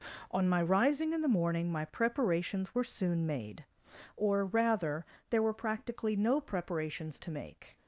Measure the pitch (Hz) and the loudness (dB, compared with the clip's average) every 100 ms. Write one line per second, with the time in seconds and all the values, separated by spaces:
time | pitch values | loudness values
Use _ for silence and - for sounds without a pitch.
0 | - - - 196 185 180 170 190 254 277 | -14 -14 -4 0 2 2 4 4 4 2
1 | 311 320 311 190 170 165 170 160 156 - | 0 0 2 4 2 0 0 -2 -4 0
2 | 233 262 226 170 175 190 190 247 240 - | 0 2 2 2 0 -4 -2 -2 -4 -2
3 | 180 170 160 143 107 - - _ - - | 0 2 0 -2 -4 -12 -18 _ -20 -20
4 | - - 208 202 190 226 233 220 156 151 | -20 -2 0 2 2 2 2 2 0 -4
5 | - - _ 226 220 220 226 220 - 233 | -8 -20 _ 0 0 -2 -4 -4 -6 -4
6 | 220 202 220 285 - 190 - 165 156 - | -2 2 2 2 0 -4 -2 -2 -2 -4
7 | 156 - - 151 78 71 - - | -8 -8 -8 -6 -8 -14 -20 -20